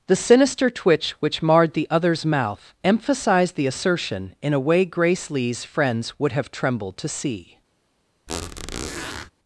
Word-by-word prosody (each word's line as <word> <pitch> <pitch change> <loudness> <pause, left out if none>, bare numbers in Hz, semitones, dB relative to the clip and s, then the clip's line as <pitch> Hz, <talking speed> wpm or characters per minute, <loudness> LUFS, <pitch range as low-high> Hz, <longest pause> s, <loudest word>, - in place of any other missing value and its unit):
The 190 - +5
sinister 255 +4 +5
twitch 160 -9 +1
which 150 0 -2
marred 160 0 +5
the 155 - -2
other's 165 -1 +1
mouth 130 -10 -2
emphasized 195 - +2
the 145 -3 -1
assertion 130 - -3
in 145 +2 -1
a 140 - +2
way 165 +7 +3
Grace 175 0 0
Lee's 120 -5 -3
friends 120 -5 -2
would 145 +1 0
have 140 - -4
trembled 120 - -4
to - - -6
see. 120 - -7
155 Hz, 140 wpm, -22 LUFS, 130-180 Hz, -, The